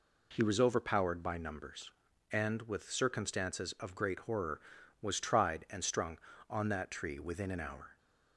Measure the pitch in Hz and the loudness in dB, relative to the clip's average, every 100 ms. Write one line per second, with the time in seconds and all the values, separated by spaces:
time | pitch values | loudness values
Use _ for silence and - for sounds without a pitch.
0 | _ _ _ - 107 104 123 117 - 107 | _ _ _ 2 4 6 6 6 4 2
1 | 90 87 87 85 80 76 71 - - _ | 4 0 -2 -4 -4 -8 -12 -14 -16 _
2 | _ _ _ 107 107 110 113 95 - - | _ _ _ 0 2 0 -2 -6 -4 0
3 | 131 113 98 104 92 - 90 - 107 90 | 2 2 -2 0 -2 -2 -6 -6 -8 -2
4 | 101 90 - 110 82 73 - - - _ | -2 -2 -2 -2 -2 -4 -10 -20 -20 _
5 | 107 92 - 117 92 80 - 98 - - | -4 -2 4 6 6 2 -6 -4 -2 0
6 | 85 82 - - - 110 107 98 95 - | -2 -6 -14 -20 -4 0 2 0 -2 -4
7 | 85 71 80 87 95 90 73 69 - - | -4 -4 -4 -4 -2 -2 -4 -8 -14 -20
8 | _ _ _ | _ _ _